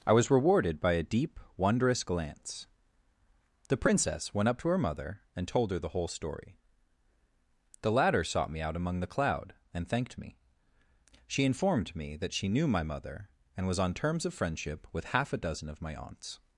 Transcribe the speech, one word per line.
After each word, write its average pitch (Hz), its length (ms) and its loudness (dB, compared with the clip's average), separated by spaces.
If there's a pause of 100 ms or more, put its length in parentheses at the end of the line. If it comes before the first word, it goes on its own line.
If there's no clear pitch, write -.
I 107 80 6
was 117 180 6
rewarded 131 480 4
by 87 140 4
a 85 100 2
deep, 123 360 0 (180)
wondrous 120 460 2
glance. - 680 -6 (1000)
The - 80 2
Princess - 580 0
went 104 140 2
up 123 120 2
to 165 100 -2
her 180 80 2
mother 80 440 -4 (140)
and 90 100 -2
told 110 260 0
her 90 80 0
the 82 100 -4
whole 87 180 -2
story. - 500 -8 (1200)
The 110 100 0
latter 131 320 4
sought 80 280 0
me 78 100 -6
out 80 160 -4
among 90 240 -2
the 90 120 -4
cloud 127 420 -2 (180)
and 87 160 -4
thanked 120 280 -2
me. - 200 -14 (920)
She - 160 0
informed 135 540 2
me 76 180 -6
that 87 180 -4
she - 140 -2
knew 131 200 2
my 95 160 2
mother 73 460 -8 (280)
and 92 100 -2
was 92 120 0
on 90 140 2
terms 156 320 -2
of 175 80 -4
friendship - 600 -4
with 82 120 -4
half 131 280 -2
a 143 40 -2
dozen 80 300 -4
of 76 140 -10
my 78 160 -6
aunts. - 420 -14 (200)